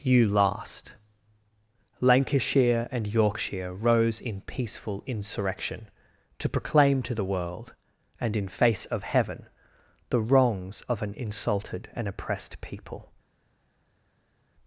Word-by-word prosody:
You 125 -4 +5
last, 100 -1 0 1.0
Lancashire 125 -2 +4
and 120 -4 -3
Yorkshire 105 -3 0
rose 115 +3 +2
in 105 -5 -7
peaceful 105 -4 -3
insurrection 105 -5 -4 0.5
to - - 0
proclaim 140 -3 +3
to 120 - 0
the 110 -4 -2
world, 90 -2 -5 0.4
and 115 -3 -2
in 100 -3 -1
face 110 +3 +4
of - - -4
Heaven, - - -1 0.6
the 120 - +1
wrongs 110 -6 +2
of 120 -3 -2
an 105 -1 -3
insulted 105 -5 -3
and 115 -4 -4
oppressed 100 - -3
people. - - -12
110 Hz, 110 wpm, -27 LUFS, 100-125 Hz, 1.0 s, You